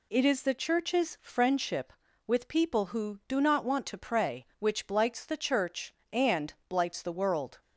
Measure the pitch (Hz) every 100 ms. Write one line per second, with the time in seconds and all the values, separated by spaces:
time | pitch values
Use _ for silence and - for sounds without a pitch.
0 | _ 226 277 277 269 262 - 339 339 349
1 | 330 - - - 247 277 - 151 - -
2 | _ _ - 240 - 320 330 233 185 226
3 | 208 202 _ 269 294 294 226 277 - 185
4 | - 233 165 123 - _ 214 214 - 202
5 | 233 - - 311 - 240 175 - - _
6 | _ 233 262 170 151 - _ 180 175 -
7 | 175 170 196 165 127 - _